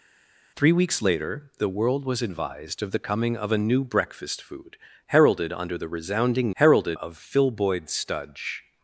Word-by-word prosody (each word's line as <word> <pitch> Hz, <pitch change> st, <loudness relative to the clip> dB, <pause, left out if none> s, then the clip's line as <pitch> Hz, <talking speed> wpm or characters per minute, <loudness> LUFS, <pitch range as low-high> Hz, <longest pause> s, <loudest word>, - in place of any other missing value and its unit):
Three 150 Hz, +3 st, +6 dB
weeks 175 Hz, -6 st, +2 dB
later 95 Hz, -, -1 dB
the -, -, 0 dB
world 120 Hz, +8 st, -1 dB
was 125 Hz, -2 st, -2 dB
advised 95 Hz, -1 st, -5 dB
of 95 Hz, -, -7 dB
the -, -, -1 dB
coming 115 Hz, +3 st, -1 dB
of 105 Hz, -2 st, -5 dB
a 110 Hz, -, +2 dB
new 120 Hz, +6 st, +1 dB
breakfast 125 Hz, -, -2 dB
food, -, -, -16 dB, 0.3 s
heralded 85 Hz, 0 st, +5 dB
under 90 Hz, 0 st, -5 dB
the -, -, -7 dB
resounding 110 Hz, +8 st, -1 dB
heralded 120 Hz, -, +5 dB
of 85 Hz, -2 st, -11 dB
"Filboid 105 Hz, -, 0 dB
Studge." -, -, -4 dB
110 Hz, 155 wpm, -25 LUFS, 90-130 Hz, 0.3 s, Three